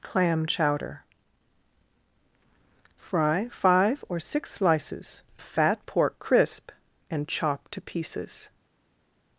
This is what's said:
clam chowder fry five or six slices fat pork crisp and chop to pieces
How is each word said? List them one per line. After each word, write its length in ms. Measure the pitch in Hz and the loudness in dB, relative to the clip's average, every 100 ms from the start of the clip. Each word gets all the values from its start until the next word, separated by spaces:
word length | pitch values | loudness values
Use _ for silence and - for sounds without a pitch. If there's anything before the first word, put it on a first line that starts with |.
clam 460 | - 190 175 160 160 | -2 0 2 2 -2
chowder 560 | - 151 147 - 143 _ _ _ _ _ _ _ _ _ _ _ _ _ _ _ _ _ _ _ _ | 0 0 0 -6 -12 _ _ _ _ _ _ _ _ _ _ _ _ _ _ _ _ _ _ _ _
fry 500 | - 175 151 165 240 | -4 0 2 0 -4
five 540 | - 185 180 202 294 - | 2 4 6 4 0 -6
or 100 | 170 | -6
six 320 | - 302 - | -2 -4 -4
slices 720 | - 185 156 - - - - _ - | 0 2 2 0 -10 -12 -16 _ -20
fat 440 | - - 156 220 - | -6 2 2 0 -2
pork 320 | 175 147 _ | 0 0 _
crisp 520 | - 247 - - - - _ _ _ | 2 4 4 -2 -14 -20 _ _ _
and 160 | 156 147 | -6 -4
chop 440 | - 156 143 _ | -2 -2 -4 _
to 100 | - | -14
pieces 720 | - 165 160 - - - - _ _ _ _ _ _ _ _ | -8 -8 -6 -8 -10 -12 -16 _ _ _ _ _ _ _ _